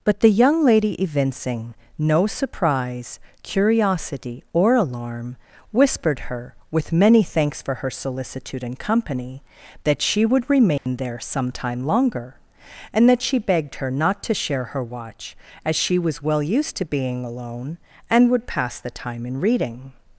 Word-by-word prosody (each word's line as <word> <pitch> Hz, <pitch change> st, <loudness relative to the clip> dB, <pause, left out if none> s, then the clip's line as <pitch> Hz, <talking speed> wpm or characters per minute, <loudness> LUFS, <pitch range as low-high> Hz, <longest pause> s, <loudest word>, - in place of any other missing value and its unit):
But 210 Hz, -, +1 dB
the 225 Hz, -, +9 dB
young 270 Hz, +9 st, +5 dB
lady 220 Hz, -4 st, +5 dB
evincing 130 Hz, -8 st, -3 dB, 0.2 s
no 155 Hz, +4 st, +3 dB
surprise, 135 Hz, -, -2 dB, 0.2 s
curiosity, 195 Hz, -, 0 dB
or 190 Hz, +8 st, +5 dB
alarm, 120 Hz, -, -2 dB, 0.4 s
whispered 210 Hz, -, +2 dB
her, 125 Hz, 0 st, -9 dB, 0.2 s
with 160 Hz, 0 st, -2 dB
many 210 Hz, +7 st, +7 dB
thanks 155 Hz, -6 st, -1 dB
for 135 Hz, -, -4 dB
her 130 Hz, +1 st, -5 dB
solicitude 130 Hz, 0 st, -7 dB
and 125 Hz, +1 st, -7 dB
company, 135 Hz, -, -3 dB, 0.4 s
that 150 Hz, -1 st, +1 dB
she 215 Hz, +2 st, +3 dB
would 260 Hz, +3 st, +1 dB
remain 155 Hz, -, +3 dB
there 125 Hz, -2 st, -6 dB
some 125 Hz, +1 st, -3 dB
time 125 Hz, 0 st, -5 dB
longer; 160 Hz, -, 0 dB, 0.5 s
and 225 Hz, +3 st, +6 dB
that 250 Hz, -1 st, +5 dB
she 260 Hz, +1 st, +1 dB
begged 170 Hz, -, -1 dB
her 130 Hz, -1 st, -4 dB
not 160 Hz, +9 st, 0 dB
to 225 Hz, -, 0 dB
share 135 Hz, -, -3 dB
her 135 Hz, -2 st, -3 dB
watch, 115 Hz, -2 st, -11 dB, 0.3 s
as 160 Hz, -, -1 dB
she 180 Hz, +3 st, +2 dB
was 165 Hz, -3 st, -3 dB
well 150 Hz, 0 st, +1 dB
used 230 Hz, -, -1 dB
to 185 Hz, -, -2 dB
being 130 Hz, -5 st, -3 dB
alone, 120 Hz, +5 st, -8 dB, 0.3 s
and 240 Hz, +1 st, +6 dB
would 250 Hz, -1 st, 0 dB
pass 120 Hz, -1 st, -3 dB
the 125 Hz, -, -9 dB
time 120 Hz, -1 st, -8 dB
in 130 Hz, +4 st, -6 dB
reading. 135 Hz, -, -1 dB
145 Hz, 160 wpm, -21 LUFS, 125-210 Hz, 0.5 s, the